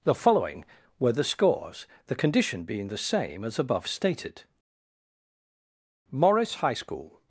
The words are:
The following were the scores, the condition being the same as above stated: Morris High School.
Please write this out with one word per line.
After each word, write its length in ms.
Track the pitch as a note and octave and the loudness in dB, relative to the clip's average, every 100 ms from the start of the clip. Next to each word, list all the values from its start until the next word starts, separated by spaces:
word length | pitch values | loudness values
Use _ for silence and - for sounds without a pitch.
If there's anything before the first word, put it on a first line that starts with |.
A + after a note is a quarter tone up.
The 120 | - | 2
following 500 | C3+ A#3 G#3+ E2+ D2+ - - _ _ | 4 4 4 2 -6 -16 -20 _ _
were 140 | B2 | 0
the 120 | A#2 | 2
scores, 640 | - - F#3+ - E2 - - - - | -2 4 4 4 -4 -14 -20 -20 -6
the 80 | |
condition 480 | B2+ D3+ A#3 A3+ F2+ | 0 2 2 0 -4
being 240 | E2+ G#2 G2+ | -6 -6 -6
the 100 | G#2 | -6
same 460 | - G#3+ F2+ D#2+ | -2 -2 -2 -6
as 160 | A2 A2 | -4 -4
above 260 | C3 F#2+ | 0 -2
stated: 600 | - - F#3+ E3 - - - _ _ _ _ _ _ _ _ _ _ _ _ _ _ _ _ | -2 -2 -2 -2 -8 -14 -20 _ _ _ _ _ _ _ _ _ _ _ _ _ _ _ _
Morris 460 | C3+ F3 G#3 A#3 | 2 4 4 0
High 180 | - D3 | -2 -2
School. 460 | A#2 - C#2+ D2+ - _ | -2 -8 -10 -12 -20 _